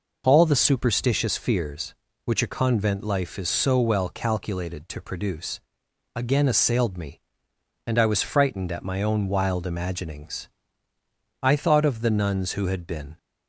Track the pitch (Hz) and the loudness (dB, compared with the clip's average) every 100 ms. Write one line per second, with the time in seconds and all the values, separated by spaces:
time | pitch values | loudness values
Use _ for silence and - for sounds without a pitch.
0 | _ _ 127 151 165 147 - 135 123 - | _ _ 4 6 6 4 2 2 2 0
1 | 127 113 107 - - 101 76 71 - _ | 0 0 -2 -4 -2 0 -2 -8 -14 _
2 | _ _ - 117 113 - 127 117 101 98 | _ _ -4 -2 -2 -2 0 2 2 -2
3 | 104 98 92 - 87 - 139 127 117 101 | -2 -2 -4 -6 -4 -2 2 2 2 2
4 | 92 - 117 110 - 92 85 80 80 90 | 0 -2 -2 -2 -2 -4 -4 -8 -10 -12
5 | - 87 101 78 - - _ _ _ _ | -8 -4 -4 -4 -8 -10 _ _ _ _
6 | _ 120 120 139 143 120 - 120 117 87 | _ -8 0 2 2 2 2 2 0 -2
7 | 76 - _ _ _ _ _ _ - 113 | -10 -12 _ _ _ _ _ _ -2 2
8 | 110 104 - 143 139 98 90 85 95 95 | 2 0 0 2 2 0 -4 -4 -4 -2
9 | 104 107 98 98 95 90 87 85 90 90 | 0 0 0 0 0 0 -2 -4 -4 -4
10 | 82 73 73 - - _ _ _ _ _ | -6 -8 -12 -12 -14 _ _ _ _ _
11 | _ _ _ _ 131 143 170 151 147 113 | _ _ _ _ 2 2 4 4 4 0
12 | 117 107 101 95 92 - 95 95 85 80 | 0 2 2 0 -2 -2 -2 -2 -4 -6
13 | 73 78 _ _ | -6 -14 _ _